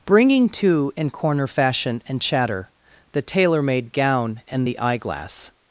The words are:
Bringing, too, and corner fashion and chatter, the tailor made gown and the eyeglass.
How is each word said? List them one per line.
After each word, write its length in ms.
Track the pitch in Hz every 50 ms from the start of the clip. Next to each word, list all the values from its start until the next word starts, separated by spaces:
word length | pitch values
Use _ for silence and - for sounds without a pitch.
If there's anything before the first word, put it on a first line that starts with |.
| _
Bringing, 440 | - 190 214 247 269 269 262 247 220
too, 440 | - - 202 190 170 151 139 139 -
and 140 | - 156 143
corner 360 | - - - 156 147 143 139
fashion 560 | 131 - - 135 131 127 - - 131 117 117 _
and 140 | - 135 127
chatter, 500 | - - 156 135 123 113 104 92 95 _ _ _ _ _ - _ _ _
the 80 | - 147
tailor 400 | 139 - - 190 185 175 160 156
made 320 | 143 139 127 127 120 120
gown 480 | - 139 135 135 135 127 117 113 110 113 _
and 200 | - 135 131 127
the 140 | 127 120 -
eyeglass. 760 | 120 120 123 117 - 104 78 69 78 - - - - - _ _ _ _